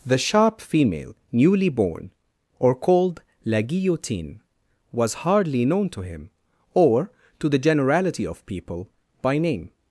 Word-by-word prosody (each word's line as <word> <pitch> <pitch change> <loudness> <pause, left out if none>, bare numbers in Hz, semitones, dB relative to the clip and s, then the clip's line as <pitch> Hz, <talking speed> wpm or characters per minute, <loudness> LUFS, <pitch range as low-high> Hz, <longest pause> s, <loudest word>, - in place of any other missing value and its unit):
The 130 0 +2
"sharp 215 +11 +3
female 90 - -1 0.2
newly 185 +10 +4
born, 100 - -3 0.5
or 125 0 +4
called 180 +4 +2 0.2
La 110 -1 +1
Guillotine," 125 - -4 0.5
was 115 +4 -2
hardly 170 -10 +2
known 185 +7 +1
to 105 - -11
him, 85 -5 -13 0.4
or - - +4 0.3
to 155 - -1
the 140 -1 +2
generality 155 +3 +1
of - - -11
people, 90 0 -10 0.3
by 130 +2 +1
name. 160 -4 -3
140 Hz, 135 wpm, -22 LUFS, 110-180 Hz, 0.5 s, newly